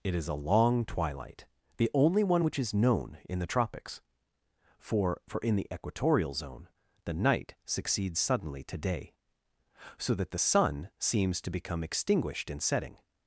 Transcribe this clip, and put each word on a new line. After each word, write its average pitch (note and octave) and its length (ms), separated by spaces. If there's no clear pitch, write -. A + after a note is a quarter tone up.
It F2+ 120
is D#2 120
a D#2+ 60
long A2 500
twilight, C#2 600
the A#2 160
only E3 300
one F3 200
which D#3+ 160
is B2 160
known G2+ 440
in F#2 120
the F2 60
tropics; - 540
for F#2+ 500
for - 120
in A2 160
the G2 180
equatorial F2 580
zone C2+ 380
the - 80
night G2 440
succeeds - 520
suddenly D2 460
to - 140
day, D#2 340
so - 160
that F2+ 180
the - 80
sun F2 600
seems F#2+ 420
to - 80
become E2+ 320
extinguished E2+ 680
in D2 120
setting. - 400